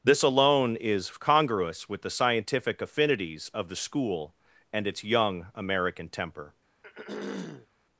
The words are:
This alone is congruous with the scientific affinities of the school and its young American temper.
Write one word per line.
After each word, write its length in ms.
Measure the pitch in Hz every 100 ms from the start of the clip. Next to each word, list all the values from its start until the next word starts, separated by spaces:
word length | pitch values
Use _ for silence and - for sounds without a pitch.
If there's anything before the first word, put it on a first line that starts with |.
This 200 | 123 139
alone 540 | 147 131 139 143 123 113
is 340 | 113 101 90
congruous 760 | - - 151 147 104 85 80 -
with 140 | 101
the 80 | 95
scientific 720 | - 123 117 101 131 120 104
affinities 680 | 101 - 151 123 85 78 -
of 160 | 110 87
the 60 |
school 580 | 92 - 147 120 85 76 _ _ _ _
and 140 | 107 101
its 160 | 95
young 440 | 107 117 107 90 85
American 560 | - 95 95 90 - 85
temper. 460 | - 92 - 73 _ _ _ - - - 208 202 202 165 139 120 _ _